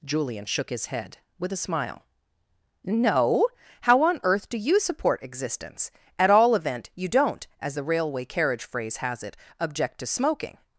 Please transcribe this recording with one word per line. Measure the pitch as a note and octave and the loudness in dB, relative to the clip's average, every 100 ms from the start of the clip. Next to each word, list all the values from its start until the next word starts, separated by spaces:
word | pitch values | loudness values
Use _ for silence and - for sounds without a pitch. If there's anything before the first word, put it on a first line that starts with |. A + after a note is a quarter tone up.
Julian | C3+ D3+ C3+ A2 | -2 -2 -2 -4
shook | G2+ - C3+ | -4 -4 -4
his | A#2+ - | -6 -4
head, | B2+ - - _ _ | -6 -8 -16 _ _
with | F3+ | -6
a | F#3 | -4
smile. | - D#3+ A#2 - _ _ _ _ _ _ _ _ | -4 -2 -4 -8 _ _ _ _ _ _ _ _
"No? | - A3+ A#3 C#3+ A#2+ G3+ A#4 _ - - | -2 2 4 4 4 4 2 _ -20 -4
How | - B3+ | 4 6
on | D#4+ F4 | 4 2
earth | F#3 G3+ - | 0 0 -2
do | A3+ | -6
you | G#3+ G4+ | 2 2
support | - - F3 C3 | 0 0 0 0
existence? | B2+ B2+ C3 - D#2+ - - _ _ - | -6 -8 -6 -6 -10 -10 -12 _ _ 0
At | F#3 | 6
all | G#3 A#3+ | 6 6
event, | A3 D#3 B2 - | 4 0 -6 -10
you | - F3+ | -8 0
don't, | A#3+ C#4 B2+ - _ | 2 2 -2 -14 _
as | D3 | -6
the | C#3 | -6
railway | C#3 E3 D#3+ C3+ | -2 0 0 -4
carriage | B2+ - D3+ A#2+ | -4 -2 0 0
phrase | - B2 A2 - | -4 -6 -6 -6
has | B2+ A#2+ | -6 -6
it, | G#2 - - _ | -10 -14 -20 _
object | D#3+ D3 C#3 - | -6 -2 -4 -4
to | B2 | -8
smoking?" | - B3+ G#3 - - _ | -2 -2 -2 -8 -12 _